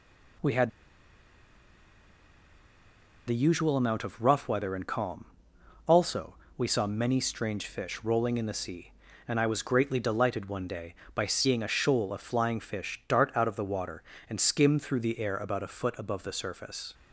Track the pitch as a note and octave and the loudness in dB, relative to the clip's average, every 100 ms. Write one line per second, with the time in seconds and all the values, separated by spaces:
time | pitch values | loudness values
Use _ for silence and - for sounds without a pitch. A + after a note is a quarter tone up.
0 | _ - - - D3+ A#2+ A#2+ - - - | _ -20 -20 -4 0 2 0 -2 -20 -20
1 | - - - - - - - - - - | -20 -20 -20 -20 -20 -20 -20 -20 -20 -20
2 | - - - - - - - - - - | -20 -20 -20 -20 -20 -20 -20 -20 -20 -20
3 | - - - A#2+ D3 D#3+ D#3+ C3+ A#2+ A2 | -20 -14 -4 2 2 4 2 2 2 0
4 | G2 - A#2 C#3+ - G#2 G2 F#2+ F2+ - | -4 2 4 4 2 -2 0 -4 -4 -4
5 | G2 D#2+ - - - - - - - E3+ | -4 -6 -14 -20 -20 -20 -20 -10 6 6
6 | E3+ - D#2+ - - - A#2+ - G#2 G#2 | 6 -4 -8 -18 -20 -4 0 2 0 0
7 | A#2+ C3 - - A2+ G#2 - - F#2 - | 2 0 0 -4 -4 -4 -6 -8 -8 -6
8 | A2 A2+ A#2+ A#2+ A2 - - F2 - - | 0 2 2 0 -2 -4 -8 -10 -14 -20
9 | - - - A2+ A2+ G#2+ - B2+ C#3 C3 | -20 -16 -4 0 0 0 2 4 4 0
10 | A2+ G#2+ B2 A2+ G2 G2 F#2 F2+ E2+ - | 0 2 2 2 -6 -6 -4 -8 -10 -16
11 | - - G2+ - C3+ A#2+ G#2 - - B2+ | -8 -4 -2 2 2 2 0 0 2 2
12 | G2+ G2+ - A#2+ A#2 A2+ - G2 - - | 0 -6 -2 0 2 0 -4 -8 -8 -12
13 | _ A#2+ C3+ A#2+ A2+ G2 G2+ G2 F2+ D#2+ | _ 4 4 2 0 0 -4 -2 -4 -10
14 | - - - G#2 - - C#3+ D3 - C3 | -16 -20 -10 0 0 4 4 4 0 -2
15 | A2+ A2+ G#2 G2 G#2 G2 F#2+ - B2 - | 0 -2 -2 -2 -2 -4 -4 -4 -4 -4
16 | G#2 G2 G2+ - F#2+ F2 - - - - | -6 -6 -6 -6 -8 -10 -12 -12 -12 -16
17 | - | -20